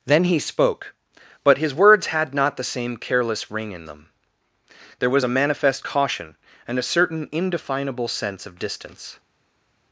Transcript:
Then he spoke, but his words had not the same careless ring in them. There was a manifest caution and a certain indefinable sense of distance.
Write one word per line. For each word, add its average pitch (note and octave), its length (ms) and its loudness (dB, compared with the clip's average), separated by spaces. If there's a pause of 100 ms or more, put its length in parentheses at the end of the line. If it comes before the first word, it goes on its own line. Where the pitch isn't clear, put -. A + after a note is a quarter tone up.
Then D#3 200 4
he F3 140 2
spoke, - 540 -2 (500)
but C3+ 160 6
his D3 160 -2
words G3+ 320 6
had D#3 260 -2
not C#3+ 240 0
the B2+ 60 -6
same A#2+ 340 -6
careless A#2 540 -2
ring G#2+ 200 -6
in E2+ 140 -12
them. D2+ 220 -16 (920)
There B2+ 100 2
was C3+ 160 4
a B2 40 0
manifest C3+ 580 0
caution B2+ 520 -4 (320)
and B2+ 120 -4
a B2 100 -6
certain E3+ 420 0
indefinable C#3 760 -4
sense G2+ 380 -6
of F2+ 140 -16
distance. - 560 -10 (760)